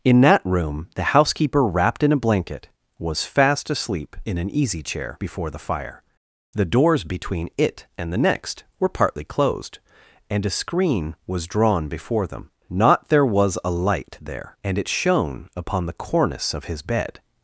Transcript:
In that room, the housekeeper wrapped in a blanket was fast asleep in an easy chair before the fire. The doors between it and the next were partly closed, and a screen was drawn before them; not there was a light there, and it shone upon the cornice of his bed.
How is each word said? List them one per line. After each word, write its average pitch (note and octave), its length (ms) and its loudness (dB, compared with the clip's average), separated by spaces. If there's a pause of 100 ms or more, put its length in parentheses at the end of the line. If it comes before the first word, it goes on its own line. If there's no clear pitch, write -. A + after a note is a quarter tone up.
In B2 180 8
that D#3 220 6
room, E2 520 -2
the F2 80 -4
housekeeper D3 600 2
wrapped A#2+ 380 2
in D3 100 4
a D3 60 4
blanket G2+ 520 -2 (280)
was E2 260 -4
fast C#3 460 2
asleep G2 560 -6
in F#2 140 -2
an F2 100 -4
easy A2 320 -2
chair C2 380 -8
before E2+ 320 -6
the C#2+ 80 -14
fire. - 420 -6 (520)
The G#2 120 0
doors C3 380 4
between E2+ 520 -6
it - 300 -2 (140)
and E2 120 -6
the F2+ 60 -2
next - 460 -2 (160)
were F#3 100 0
partly - 340 0
closed, - 540 -2 (500)
and G#2 160 0
a G2+ 60 0
screen A#2 680 -2 (120)
was F2 180 -4
drawn G2+ 420 2
before F2+ 380 -2
them; A#1 240 -12 (200)
not A2 400 2
there D3 160 4
was G2+ 360 2
a F2+ 80 -2
light F2+ 520 -2
there, C#2+ 420 -12
and G2 140 -2
it G2 100 -4
shone F2 680 -2
upon F2+ 320 -4
the E2 140 -8
cornice A#2 540 -2
of D2+ 100 -6
his D#2+ 180 -6
bed. - 380 -4 (240)